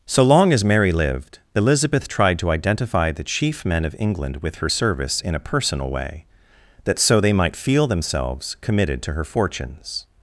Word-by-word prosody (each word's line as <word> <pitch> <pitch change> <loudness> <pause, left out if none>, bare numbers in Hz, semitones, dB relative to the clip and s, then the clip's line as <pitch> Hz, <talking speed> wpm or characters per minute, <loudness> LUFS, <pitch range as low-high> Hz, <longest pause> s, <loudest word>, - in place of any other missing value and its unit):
So 135 - +4
long 155 +8 +7
as 120 -8 +3
Mary 105 -2 +4
lived, 70 -6 -3 0.2
Elizabeth 140 +6 +2
tried 95 -5 +2
to 85 - -2
identify 85 +1 0
the 70 - -9
chief 150 0 -2
men 85 -3 -1
of 75 - -6
England 90 - -4
with - - -7
her - - -4
service 70 - 0
in - - -5
a - - -2
personal 65 -2 -2
way, 70 +4 -8 0.6
that - - -1
so 110 -3 +6
they 105 0 +3
might 90 -4 +1
feel 145 +3 +2
themselves 65 - -4
committed 100 - -1
to - - -6
her 80 0 -5
fortunes. - - -5
95 Hz, 180 wpm, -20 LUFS, 80-120 Hz, 0.6 s, long